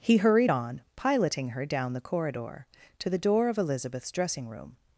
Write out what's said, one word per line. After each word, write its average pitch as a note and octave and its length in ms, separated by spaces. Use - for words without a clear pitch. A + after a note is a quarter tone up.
He A3+ 140
hurried A3 340
on, B2+ 320
piloting F3 560
her B2+ 160
down B2+ 260
the B2 80
corridor C3+ 680
to F3+ 100
the F3+ 80
door G#3+ 300
of G#3+ 100
Elizabeth's C3 540
dressing F3 340
room. A2+ 300